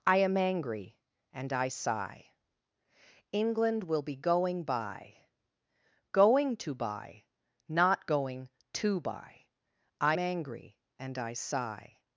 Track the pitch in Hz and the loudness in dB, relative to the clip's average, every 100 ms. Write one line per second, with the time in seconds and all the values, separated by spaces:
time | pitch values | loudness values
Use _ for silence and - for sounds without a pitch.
0 | - 190 190 190 185 185 135 110 98 _ | 4 4 4 4 2 0 -2 -6 -8 _
1 | _ _ _ 131 135 131 131 - 131 107 | _ _ _ -10 -4 -2 -2 -2 -2 -2
2 | 95 - - _ _ _ _ _ _ _ | -4 -10 -20 _ _ _ _ _ _ _
3 | - - _ 202 226 220 226 226 175 156 | -20 -20 _ -2 0 2 2 0 0 -2
4 | 143 135 170 175 180 180 143 123 107 98 | -2 -4 2 2 2 -2 -2 -2 -2 -10
5 | - - _ _ _ _ _ _ _ _ | -16 -20 _ _ _ _ _ _ _ _
6 | _ 196 208 269 285 233 - 131 113 104 | _ 6 8 8 2 -2 -6 -4 -4 -4
7 | 107 107 _ _ _ _ - 160 180 190 | -10 -18 _ _ _ _ -4 2 4 2
8 | - 147 135 131 131 _ _ - 214 190 | 0 0 0 -6 -12 _ _ -2 0 0
9 | 131 101 - - _ _ _ _ _ _ | -4 -8 -14 -20 _ _ _ _ _ _
10 | 151 160 180 180 139 107 - _ _ _ | 0 2 0 -2 -4 -10 -12 _ _ _
11 | 131 127 117 117 - 135 120 104 - _ | -8 -6 -6 -8 -4 -4 -4 -8 -16 _
12 | _ | _